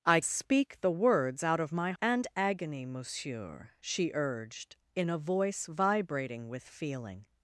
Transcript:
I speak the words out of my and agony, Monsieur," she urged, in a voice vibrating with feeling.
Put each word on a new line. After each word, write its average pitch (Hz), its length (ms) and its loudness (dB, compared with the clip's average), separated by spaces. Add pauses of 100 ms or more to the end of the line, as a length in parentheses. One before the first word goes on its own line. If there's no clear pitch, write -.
I 165 160 8
speak - 600 0
the 185 100 4
words 165 500 4
out 165 200 2
of 156 100 -2
my 175 320 -2
and 247 240 2 (100)
agony, 175 480 -2
Monsieur," 117 840 -8 (100)
she 170 320 0
urged, 120 640 -4 (180)
in 175 140 0
a 170 80 0
voice 185 480 0
vibrating 151 840 0
with 127 140 -8
feeling. 117 640 -8 (180)